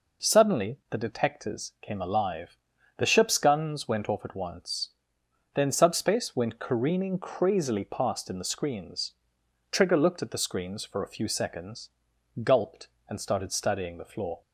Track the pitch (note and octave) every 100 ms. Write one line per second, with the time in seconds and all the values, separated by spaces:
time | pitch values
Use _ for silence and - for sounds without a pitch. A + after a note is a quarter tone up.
0 | _ _ - G#3 G#3+ D3 G2 C3+ _ A2
1 | A2+ - - - G#2+ G#2+ - _ - G2+
2 | F2+ G#2+ G2 E2 F2 _ _ _ _ -
3 | A#2+ - A3 - D3 D3 D#3 D3 - A2
4 | G#2 G#2 - F#2+ F2 E2+ - - - _
5 | _ _ _ _ _ - C#3+ - E3+ -
6 | - A#3 - - A#2 - - A#2+ C3+ F#3
7 | F#3+ F#3 - - F3+ G3+ C3+ G#2 F#2+ -
8 | B2 G2 - F#2 F2+ - D3 A2 F2 -
9 | - _ _ _ _ _ _ - F#3+ E3+
10 | E3 F3+ A#2+ - - G2+ F2+ G#2 - G2+
11 | F#2 - G#2+ - A2 G2+ F#2 A2+ - _
12 | _ _ _ - A2+ A2 G2+ - - _
13 | - G#2+ - G2+ F#2+ - - G2+ G#2+ E2+
14 | - - F#2 - _